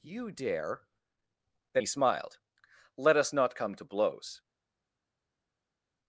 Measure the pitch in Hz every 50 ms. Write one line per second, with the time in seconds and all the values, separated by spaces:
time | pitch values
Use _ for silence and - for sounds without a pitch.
0 | - 143 185 240 247 214 151 - 135 107 90 80 76 85 120 - _ _ _ _
1 | _ _ _ _ _ _ _ _ _ _ _ _ _ _ _ 131 117 - - 143
2 | 135 120 92 65 - - - _ _ _ _ _ _ _ _ _ _ _ _ -
3 | 131 156 151 147 139 - 147 143 127 123 - - 120 104 98 - 92 _ 98 101
4 | 107 87 67 53 - - - - _ _ _ _ _ _ _ _ _ _ _ _
5 | _ _ _ _ _ _ _ _ _ _ _ _ _ _ _ _ _ _ _ _
6 | _